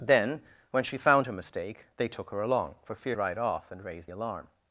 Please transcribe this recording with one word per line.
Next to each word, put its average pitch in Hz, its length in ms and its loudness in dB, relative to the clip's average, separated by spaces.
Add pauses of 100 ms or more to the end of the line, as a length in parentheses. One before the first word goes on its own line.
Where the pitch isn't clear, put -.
"Then, 127 380 4 (300)
when 131 120 2
she 135 140 -6
found 139 300 6
her 123 80 -6
mistake, 92 540 -8 (100)
they 120 100 0
took - 220 -8
her 101 100 -4
along, 104 440 0
for 110 120 -10
fear 117 220 -4
ride 95 200 0
off 104 360 -2
and 92 100 -14
raise 85 280 -10
alarm. 98 360 -8 (240)